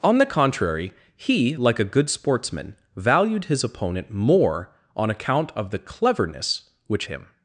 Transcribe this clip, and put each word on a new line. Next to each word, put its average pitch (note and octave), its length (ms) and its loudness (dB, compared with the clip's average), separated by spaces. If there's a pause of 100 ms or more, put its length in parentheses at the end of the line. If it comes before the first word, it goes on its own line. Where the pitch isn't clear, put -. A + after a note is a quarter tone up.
On A3 140 4
the C4+ 80 6
contrary, G2+ 680 0 (220)
he, D3+ 400 0
like A#2+ 260 0
a G#2+ 60 2
good C#3 240 0
sportsman, - 680 -4 (180)
valued F3+ 500 0
his C#3+ 180 -2
opponent F#2 480 -4
more G2+ 640 2 (220)
on A2 160 0
account C#3 460 -2
of G2+ 140 -4
the G2+ 80 -6
cleverness - 920 -4 (180)
which G#2+ 200 -4
him. C#2+ 200 -12 (180)